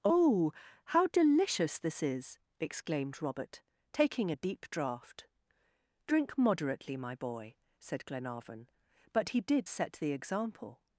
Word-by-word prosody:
"Oh, 280 - +6 0.3
how 340 +3 +5
delicious 310 - +4
this 165 0 -2
is!" 130 -4 -3 0.2
exclaimed 145 -3 -4
Robert, 140 -4 -6 0.3
taking 260 - +2
a - - 0
deep 185 +7 -6
draught. 135 -7 -5 0.8
"Drink 300 -3 +2
moderately, 155 - +1
my 125 -1 -7
boy," 115 -3 -8 0.2
said - - -7
Glenarvan; 120 -2 -9 0.4
but 220 -1 +2
he 245 -1 +1
did 285 -3 +1
set - - -2
the 150 -3 -1
example. 195 - -5
160 Hz, 125 wpm, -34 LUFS, -, 0.8 s, Oh